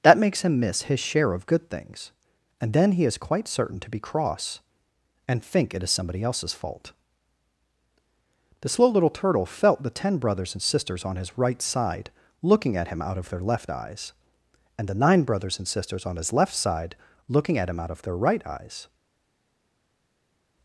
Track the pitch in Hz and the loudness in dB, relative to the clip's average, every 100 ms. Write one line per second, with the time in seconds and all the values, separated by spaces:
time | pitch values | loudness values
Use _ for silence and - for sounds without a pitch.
0 | 165 180 208 - 185 135 113 - - 139 | 10 8 6 2 0 2 0 -2 -2 -2
1 | - 151 139 90 - 165 - - - - | 0 0 2 0 0 0 0 -12 -12 -18
2 | - _ _ _ _ _ 117 127 196 180 | -18 _ _ _ _ _ 0 4 4 4
3 | 139 - - 190 226 - 117 95 - 107 | 0 0 -4 -4 -2 -4 -2 -4 -8 -10
4 | - 156 139 80 - - _ _ _ _ | -6 -2 -2 -4 -8 -12 _ _ _ _
5 | _ _ - 120 - 185 127 95 90 - | _ _ -4 -4 0 0 0 -4 -2 -2
6 | 90 90 117 120 80 - - - - _ | -2 -4 -4 -4 -8 -8 -10 -12 -18 _
7 | _ _ _ _ _ _ _ _ _ _ | _ _ _ _ _ _ _ _ _ _
8 | _ _ _ _ _ _ - - 247 208 | _ _ _ _ _ _ -4 4 6 6
9 | 160 - 196 127 90 - 208 156 - - | 4 2 0 2 0 2 4 4 -2 -4
10 | 196 180 120 98 92 104 - 147 - 90 | -2 0 0 -2 -4 -4 -2 -2 -2 -6
11 | 95 92 92 - 123 123 - 131 107 82 | -6 -6 -6 0 -2 0 -4 -2 -2 -4
12 | - _ _ _ 165 214 151 90 85 85 | -10 _ _ _ 2 4 4 -2 -2 -4
13 | 85 95 87 90 95 117 - 65 55 82 | -4 -6 -6 -6 -2 -2 -4 -8 -8 -12
14 | - _ _ _ _ _ _ - 101 98 | -16 _ _ _ _ _ _ -8 -4 2
15 | 143 190 123 101 95 - 95 104 - 92 | 6 6 4 -2 -2 -6 -4 -6 -6 -8
16 | 92 85 80 120 190 - 104 82 82 - | -6 -6 -2 2 2 0 -2 -2 -6 -12
17 | - _ - 139 147 143 90 85 82 82 | -20 _ 0 0 2 0 0 -4 -6 -8
18 | - 87 131 226 - 71 - - - _ | -6 0 0 0 -4 -12 -12 -18 -18 _
19 | _ _ _ _ _ _ _ _ _ _ | _ _ _ _ _ _ _ _ _ _
20 | _ _ _ _ _ _ | _ _ _ _ _ _